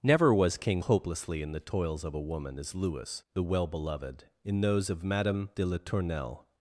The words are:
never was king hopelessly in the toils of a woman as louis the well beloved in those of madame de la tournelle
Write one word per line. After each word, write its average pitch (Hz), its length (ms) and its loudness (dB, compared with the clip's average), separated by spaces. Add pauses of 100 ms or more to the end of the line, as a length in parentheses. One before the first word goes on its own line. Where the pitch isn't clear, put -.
never 147 300 6
was 92 240 4
king 92 240 0
hopelessly 85 600 0
in 76 100 -6
the 78 80 -6
toils 80 440 -2
of 78 100 -6
a 76 60 -4
woman 73 380 -6
as 73 180 -10
louis 85 480 -4 (100)
the 92 80 0
well 90 240 0
beloved 76 600 -6 (180)
in 101 160 0
those 101 300 2
of 82 120 -4
madame 101 520 0
de 98 100 0
la 90 140 0
tournelle 82 640 -4 (160)